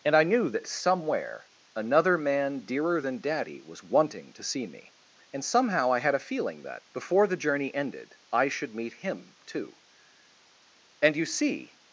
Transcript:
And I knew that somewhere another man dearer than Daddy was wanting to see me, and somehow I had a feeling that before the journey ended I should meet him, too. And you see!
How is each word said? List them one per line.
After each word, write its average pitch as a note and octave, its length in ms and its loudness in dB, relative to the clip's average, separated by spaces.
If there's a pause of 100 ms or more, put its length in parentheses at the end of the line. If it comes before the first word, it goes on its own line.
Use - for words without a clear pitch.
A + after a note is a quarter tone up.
And D3 120 4
I D#3 80 8
knew F#3+ 260 4
that - 180 -4
somewhere C#3 800 -2 (260)
another D3+ 420 4
man C#3 440 0
dearer D3 400 -2
than C3 220 -4
Daddy B2 400 -4
was D#2+ 220 -18
wanting F#2+ 500 0
to - 100 -18
see B2+ 240 -6
me, - 280 -18 (380)
and C#3 100 -6
somehow F#3 500 2
I B2 60 2
had C#3 160 2
a C3+ 40 0
feeling G2+ 440 -4
that C2+ 200 -12 (100)
before F#3+ 340 2
the F3+ 100 -2
journey C#3+ 380 -2
ended G#2+ 420 -6 (160)
I C3 160 4
should C3 260 -6
meet A#2 200 -6
him, G2 500 -10
too. - 320 -8 (1300)
And D3+ 120 4
you D#3 100 -2
see! D#3+ 540 -4 (140)